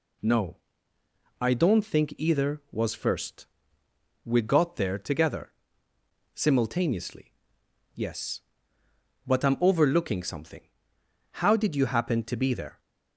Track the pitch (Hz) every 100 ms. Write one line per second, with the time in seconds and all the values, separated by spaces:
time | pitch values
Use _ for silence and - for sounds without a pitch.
0 | _ _ 110 117 95 - _ _ _ _
1 | _ _ _ _ 123 123 170 220 - 156
2 | 151 - 160 143 139 151 _ 107 113 -
3 | 117 90 - - - _ _ _ _ _
4 | _ _ 117 120 110 143 170 - 95 98
5 | - 143 160 98 - _ _ _ _ _
6 | _ _ _ - 160 131 110 175 175 92
7 | - - - _ _ _ _ _ _ -
8 | 98 85 - - _ _ _ _ _ _
9 | _ _ 127 127 139 135 180 170 143 160
10 | 175 92 - 80 - 80 _ _ _ _
11 | _ _ _ - 180 220 202 143 120 120
12 | - 117 117 113 131 117 - - _ _
13 | _